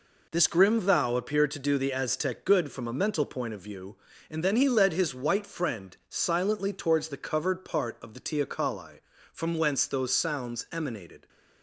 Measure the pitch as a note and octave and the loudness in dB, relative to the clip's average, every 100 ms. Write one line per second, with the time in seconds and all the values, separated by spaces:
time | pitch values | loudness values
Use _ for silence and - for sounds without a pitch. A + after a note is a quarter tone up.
0 | _ _ _ E3 - E3 G3+ A3+ F#3 E3 | _ _ _ 0 2 6 6 6 4 4
1 | B2 B2 B2 D3 D3 D3 C#3 C#3+ C3+ C3 | 4 0 0 2 2 2 0 2 0 0
2 | C3 - C3 A#2 - G3 D3+ - A#2 B2+ | -2 -2 -2 -2 2 2 2 -4 -4 0
3 | G#3 G3+ D3 C3+ A#2 G#2+ F#2+ G2 F#2+ - | 0 0 -2 -2 -4 -6 -8 -8 -10 -14
4 | _ - - D#3 F3 A3 C#4 A#3 G3 E3 | _ -20 -8 -2 0 4 4 4 4 2
5 | E3 B2+ C#3 G3+ - - E3+ A2+ F#2+ - | -2 0 0 0 -2 -2 -2 -2 -8 -18
6 | _ - - E3+ G3 G#3+ G3 - E3+ D#3+ | _ -4 0 0 0 0 -2 -2 2 2
7 | C#3 C#3 - D#3 E3+ F#3 - D#3 A#2+ - | 2 -8 -2 0 0 -2 -2 -2 -2 -6
8 | A#2 G#2+ - D3 C#3 - C#3+ G2+ D#2+ D2+ | -12 -10 -4 -2 -2 0 -2 -2 -10 -20
9 | _ _ - - E3 E3 D#3 C#3 - C#3 | _ _ -20 -6 -2 0 0 0 0 0
10 | B2+ - E3 D3 B2 A#2 - E3+ D3 A2 | 0 0 -2 -4 -4 -6 -6 -4 -4 -6
11 | E2+ D2+ _ _ _ _ | -10 -18 _ _ _ _